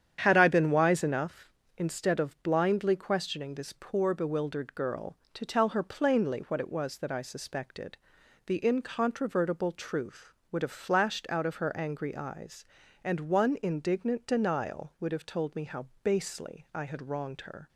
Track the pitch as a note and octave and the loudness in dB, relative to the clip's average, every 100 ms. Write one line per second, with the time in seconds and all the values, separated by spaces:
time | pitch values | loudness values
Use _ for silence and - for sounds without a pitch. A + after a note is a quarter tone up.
0 | _ - G#3 F#3 F3+ E3+ D#3 D3+ E3 F3 | _ 2 6 8 8 8 6 6 6 4
1 | D#3 C3+ D#3+ - - _ _ - E3 - | 2 0 -2 -8 -20 _ _ -6 -6 -2
2 | F#3+ E3 D3 _ - D#3+ F3+ G3+ G3 F#3+ | 0 2 0 _ 0 2 4 2 2 0
3 | - G3 - D#3+ C#3 C#3 C#3 - - G3+ | 0 -2 0 -8 -6 -8 -10 -14 -4 0
4 | F#3+ F3+ D#3+ D3+ D3+ C#3+ C3 - C3 - | 2 2 0 0 -2 -4 -6 -4 -4 -2
5 | - - _ - - A#3 A3 G#3+ F3 - | -8 -14 _ -12 -2 2 2 2 -4 0
6 | C#4+ B3+ E3 B2 - D3+ - D#3+ C#3 - | 4 4 2 -2 -4 -4 -2 -4 -4 -6
7 | C#3+ C3 C3 D3 - C#3 B2+ - - - | -4 -4 -4 -12 -6 -8 -8 -10 -12 -12
8 | _ _ _ _ - F#3 A3+ B3+ - - | _ _ _ _ -4 0 2 0 -2 -2
9 | A#3 A#3 B3 F#3 E3+ E3+ F3+ - - D#3+ | -2 0 -2 2 2 0 -2 -4 -4 -4
10 | A2 - - _ _ E3+ D#3 - - F#3 | -4 -10 -20 _ _ -4 -2 -6 2 4
11 | G#3 - - E3+ D#3+ - D#3+ - D#3 D3 | 4 -2 -4 -2 -2 -2 -4 -2 -4 -4
12 | D3 - C#3 - - - - - - _ | -6 -6 -8 -10 -14 -18 -20 -20 -20 _
13 | F3+ F3 D3+ F#3+ A#3 C#4+ F#3 D#3 F3+ F#3+ | -4 -2 2 4 4 2 0 0 0 0
14 | A#3 A#3+ - A#3+ G3+ D3+ A2+ - D3+ _ | 0 -2 0 2 2 0 -2 -6 -12 _
15 | E3 D#3+ - F3 D#3 D#3+ D3+ C3 C3 - | -4 -4 -4 -4 -2 -4 -6 -8 -10 -4
16 | G3+ G3 - - - - - E3 C#3+ D3+ | 0 0 0 -10 -12 -14 -12 -10 -8 -8
17 | C3+ C#3+ C#3 C3+ - - D3+ | -6 -4 -4 -10 -14 -16 -18